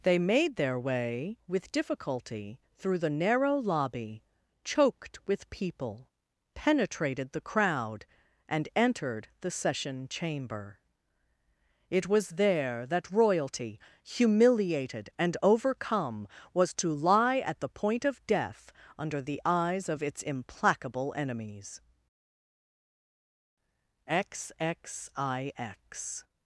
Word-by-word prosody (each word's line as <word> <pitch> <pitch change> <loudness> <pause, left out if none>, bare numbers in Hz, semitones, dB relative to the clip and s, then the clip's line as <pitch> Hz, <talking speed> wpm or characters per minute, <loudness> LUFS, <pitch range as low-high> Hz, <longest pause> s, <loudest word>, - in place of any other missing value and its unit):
They 180 -1 +5
made 260 - +4
their 130 -5 0
way 125 - -3
with 185 0 -3
difficulty 130 - -4
through 190 -2 -1
the 165 -3 0
narrow 240 - +3
lobby, 135 - -2 0.4
choked 285 -6 +2
with 200 0 -2
people, 130 - -7 0.5
penetrated 160 - +1
the 155 - -5
crowd, 145 - 0 0.4
and 155 0 -1
entered 165 - +1
the 180 - -4
session 135 -5 -2
chamber. 125 -10 -6 1.1
It 185 0 +2
was 210 -1 +3
there 150 -10 +1
that 175 +4 -2
royalty, 150 - +2 0.2
humiliated 210 - +4
and 170 0 +2
overcome, 205 - +2 0.3
was 180 -1 +3
to 170 -4 +1
lie 210 - +5
at - - -4
the - - -5
point 220 +5 -1
of 280 -3 -1
death 200 -7 -1 0.3
under 145 -1 -4
the 140 +1 -6
eyes 175 +2 +2
of 155 -3 -3
its 145 -1 -4
implacable 135 - -1
enemies. 110 -8 -7 2.3
XXIX. 135 - -4
160 Hz, 100 wpm, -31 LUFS, 130-200 Hz, 2.3 s, They